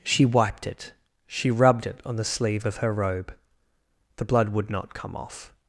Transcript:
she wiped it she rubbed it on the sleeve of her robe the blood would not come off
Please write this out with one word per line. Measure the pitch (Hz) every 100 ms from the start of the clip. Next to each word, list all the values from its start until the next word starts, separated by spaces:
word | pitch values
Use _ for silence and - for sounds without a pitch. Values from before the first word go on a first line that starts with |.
she | - -
wiped | 131 120 107 - 101
it | 98 - _ _ _
she | _ - 131
rubbed | 117 127 120
it | - -
on | -
the | 113
sleeve | 107 - 113 107
of | 107 -
her | 113
robe | 107 98 92 92 - _ _ _ _ _ _ _ -
the | 117
blood | 123 107
would | 104 104
not | 101 -
come | - - -
off | - - - _